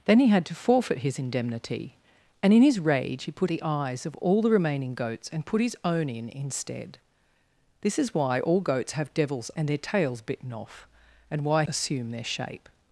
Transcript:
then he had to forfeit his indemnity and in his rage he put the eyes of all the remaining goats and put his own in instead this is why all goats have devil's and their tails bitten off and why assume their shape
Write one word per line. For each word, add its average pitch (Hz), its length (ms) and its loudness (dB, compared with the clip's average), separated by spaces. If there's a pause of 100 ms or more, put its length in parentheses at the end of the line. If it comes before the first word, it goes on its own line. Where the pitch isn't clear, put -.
then 214 140 8
he 277 80 6
had 202 200 6
to 170 80 -10
forfeit 240 440 2
his 131 200 -4
indemnity 120 760 -6 (440)
and 202 120 6
in 233 100 10
his 269 160 6
rage 139 460 0
he 165 60 -8
put 165 200 -2
the 165 160 -4
eyes 143 420 -4
of 143 120 -8
all 196 240 2
the 226 100 2
remaining 143 440 0
goats 113 340 -6
and 156 160 -6
put - 160 0
his 233 220 -2
own 165 260 0
in 113 200 -8
instead 135 720 -10 (800)
this 208 160 0
is 269 160 -2
why 131 280 2
all 180 200 2
goats 135 320 -2
have 147 200 -4
devil's 143 420 -2
and 156 140 -2
their 147 80 0
tails 139 440 -2
bitten 127 320 -8
off - 340 -14 (420)
and 147 160 -4
why 151 220 2
assume 131 440 -6
their 117 140 -10
shape - 440 -8 (240)